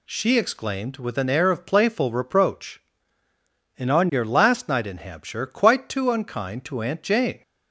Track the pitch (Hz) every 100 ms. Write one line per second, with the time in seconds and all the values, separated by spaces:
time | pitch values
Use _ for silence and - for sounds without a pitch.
0 | - - 220 254 185 - 110 98 113 131
1 | 120 120 131 143 185 185 - 202 233 226
2 | 131 117 127 190 175 - - - _ _
3 | _ _ _ _ _ _ _ - 123 147
4 | 185 135 110 135 214 247 - 127 104 90
5 | 92 80 - 113 127 - 208 262 - 277
6 | 254 226 220 - 95 113 - 123 113 165
7 | - 214 240 - _ _ _